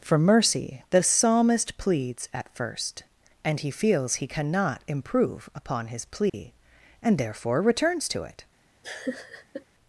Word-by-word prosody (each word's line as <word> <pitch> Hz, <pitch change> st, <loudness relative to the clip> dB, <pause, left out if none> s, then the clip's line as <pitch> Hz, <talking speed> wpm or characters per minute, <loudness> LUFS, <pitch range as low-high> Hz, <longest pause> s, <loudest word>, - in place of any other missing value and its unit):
For 160 Hz, -, +2 dB
mercy 205 Hz, -, +4 dB
the 185 Hz, 0 st, +5 dB
psalmist 235 Hz, +2 st, +4 dB
pleads 130 Hz, -10 st, -2 dB
at -, -, -8 dB
first, -, -, -6 dB, 0.4 s
and 155 Hz, -2 st, 0 dB
he 145 Hz, -2 st, -5 dB
feels 160 Hz, -, +1 dB
he 140 Hz, -, -5 dB
cannot 160 Hz, +7 st, -2 dB
improve 190 Hz, -, -2 dB
upon 120 Hz, -6 st, -6 dB
his 115 Hz, 0 st, -9 dB
plea, 205 Hz, -2 st, -4 dB, 0.5 s
and 220 Hz, -5 st, +4 dB
therefore 115 Hz, +5 st, -2 dB
returns 300 Hz, -, +2 dB
to -, -, -4 dB
it. -, -, -17 dB
175 Hz, 130 wpm, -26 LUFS, 135-225 Hz, 0.5 s, the